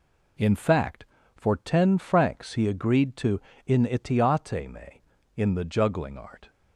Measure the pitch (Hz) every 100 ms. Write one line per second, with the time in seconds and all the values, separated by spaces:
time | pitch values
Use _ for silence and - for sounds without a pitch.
0 | _ _ _ - 107 101 - 160 71 -
1 | - _ _ _ 110 104 - 165 185 190
2 | - 180 127 - - - 107 95 113 127
3 | 139 - 117 98 - - - 127 117 123
4 | - 120 120 151 - 92 67 60 - -
5 | _ _ _ - 104 90 87 113 107 92
6 | 69 67 55 - - _ _